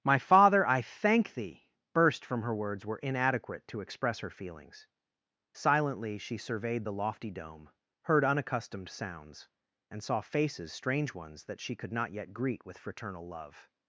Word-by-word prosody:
My 140 0 +6
Father, 195 +5 +9
I 130 0 +4
thank 215 - +2
thee! - - -10 0.2
burst 165 -1 +5
from 125 -2 -3
her 115 0 -3
words 105 -2 -5
were 110 +1 -5
inadequate 130 -2 -1
to - - -8
express - - -3
her - - -8
feelings. 430 +1 -15 0.7
Silently, 135 -8 +1
she 115 +4 -7
surveyed 115 +1 -4
the 105 - -5
lofty 105 +2 -5
dome; 80 -5 -13 0.4
heard 150 -3 +5
unaccustomed 130 -9 -1
sounds; 80 -9 -11 0.4
and 105 0 -10
saw - - -1
faces, 145 - -2
strange 140 +2 -2
ones, 80 -4 -14
that - - -11
she - - -6
could - - -11
not 115 -3 -3
yet 105 -3 -9
greet 120 +2 -4
with - - -15
fraternal 85 -2 -10
love. 85 -2 -14
115 Hz, 165 wpm, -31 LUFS, 100-140 Hz, 0.7 s, Father